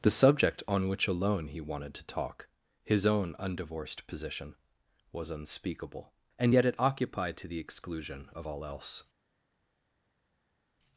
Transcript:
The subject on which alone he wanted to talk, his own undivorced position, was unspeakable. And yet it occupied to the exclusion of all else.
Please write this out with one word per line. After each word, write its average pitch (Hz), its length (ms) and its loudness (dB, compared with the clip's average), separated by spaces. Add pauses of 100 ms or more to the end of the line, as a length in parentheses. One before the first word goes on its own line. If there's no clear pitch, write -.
The 107 80 6
subject 135 560 6
on 98 200 2
which 95 200 0
alone 90 420 0
he 78 120 -8
wanted 71 320 -6
to - 120 -14
talk, - 420 -6 (360)
his 104 220 4
own 101 340 4
undivorced 82 680 -6
position, 73 480 -8 (560)
was 82 180 -6
unspeakable. - 840 -6 (260)
And 123 160 6
yet 123 120 8
it 123 140 2
occupied 117 580 0
to 82 120 -12
the 85 100 -4
exclusion 76 760 -8
of 78 120 -8
all 76 220 -6
else. - 380 -6 (1900)